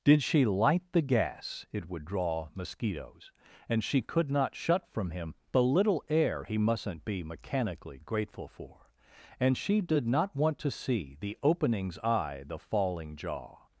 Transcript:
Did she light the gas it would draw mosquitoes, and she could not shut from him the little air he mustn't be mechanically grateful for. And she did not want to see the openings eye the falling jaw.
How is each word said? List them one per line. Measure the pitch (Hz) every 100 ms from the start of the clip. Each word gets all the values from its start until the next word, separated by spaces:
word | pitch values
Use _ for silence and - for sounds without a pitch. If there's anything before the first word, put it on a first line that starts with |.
Did | - 151
she | - 156
light | 120 98 120 175 -
the | 175
gas | 139 120 76 57 - - -
it | 107 85
would | 85
draw | 76 98 87 82 78
mosquitoes, | 95 90 - 113 80 64 - - _ - - -
and | 113
she | - 139
could | - 165 147
not | 143 127
shut | - - 180 _
from | - 92
him | 85 82 - _
the | 131
little | 123 147 208 175 -
air | 156 139 76
he | - 110
mustn't | 107 117 - 85
be | - 95
mechanically | 80 82 - 135 110 85 80 67
grateful | - 110 107 - 73
for. | - 69 - _ _ _ - - -
And | 131
she | 131 - 208
did | 175 151 117
not | 135 196
want | 139 156 147
to | 143
see | - - 117 69 71
the | 101 113
openings | 143 170 135 107 95 80
eye | 117 113 76 69 71
the | 80
falling | - 107 95 87 78
jaw. | 78 87 71 60 - _ _